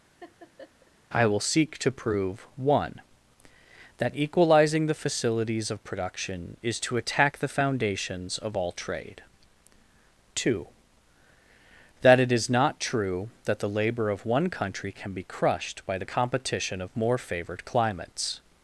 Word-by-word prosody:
I 120 0 +6
will 105 -1 +2
seek 155 +4 +2
to 135 - +2
prove 105 -5 -3
one. 140 +2 +2 1.0
That 120 +2 -1
equalizing 155 0 +5
the 155 - +1
facilities 115 -6 -1
of 105 -1 -7
production 90 -1 -7
is 115 -2 -2
to 125 - -2
attack 140 +5 +3
the 145 - -2
foundations 105 -10 -1
of 110 -2 -7
all 90 -2 -2
trade. - - -8 1.1
Two. - - 0 1.3
That 125 0 +11
it 125 -1 +3
is 120 0 +2
not 125 +1 +3
true 95 0 -2 0.2
that 105 - -1
the 105 - -2
labor 105 +1 0
of 100 0 -4
one 130 +11 +2
country 100 - -5
can 100 0 -10
be 95 0 -7
crushed - - -2
by 95 - -2
the 100 - -8
competition 125 -4 -2
of 90 - -10
more 120 +2 +2
favored 85 -4 -7
climates. 115 -4 -1
115 Hz, 135 wpm, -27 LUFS, 100-130 Hz, 1.3 s, That